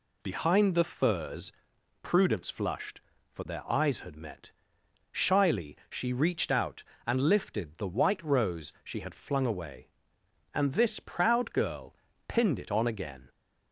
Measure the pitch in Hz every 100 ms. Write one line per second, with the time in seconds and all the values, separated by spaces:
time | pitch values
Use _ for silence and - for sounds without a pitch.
0 | _ _ 98 - 165 196 202 170 165 -
1 | 123 90 73 80 - _ _ _ _ _
2 | - 180 185 104 - - 98 76 - -
3 | _ _ _ - 82 82 - 120 156 131
4 | - 76 78 - - _ _ _ _ _
5 | _ - - 196 190 107 73 - _ -
6 | 123 123 165 170 - 127 82 - - -
7 | - 127 143 202 - 107 80 - 98 95
8 | 165 208 160 135 104 85 78 _ - 110
9 | 87 - - 139 131 92 78 65 - _
10 | _ _ _ _ _ 147 143 147 233 -
11 | - - 139 240 240 - 98 73 65 _
12 | _ _ - - 226 101 - 107 120 104
13 | 78 65 - _ _ _ _